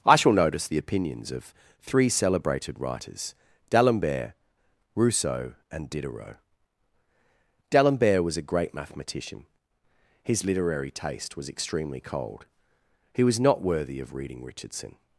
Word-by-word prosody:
I - - +12
shall - - +7
notice - - +3
the 80 - -3
opinions 75 -7 -3
of 65 -1 -10 0.3
three 130 -1 +4
celebrated 95 -6 0
writers, 65 -1 -7 0.4
D'Alembert, 115 - +3 0.6
Rousseau, 65 - +1 0.2
and 75 -3 -9
Diderot. 70 -3 -9 1.3
D'Alembert 135 -10 +6
was 85 -1 -2
a 85 - -4
great 85 +3 -2
mathematician. - - -10 0.8
His 115 -6 0
literary 85 -8 -1
taste - - -8
was 70 - -9
extremely 70 -5 -5
cold: - - -8 0.7
he 125 - +2
was 120 -2 +4
not 140 -2 +4
worthy 75 -7 -2
of 65 - -12
reading 65 -2 -10
Richardson. 65 - -11
85 Hz, 120 wpm, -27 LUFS, 70-110 Hz, 1.3 s, I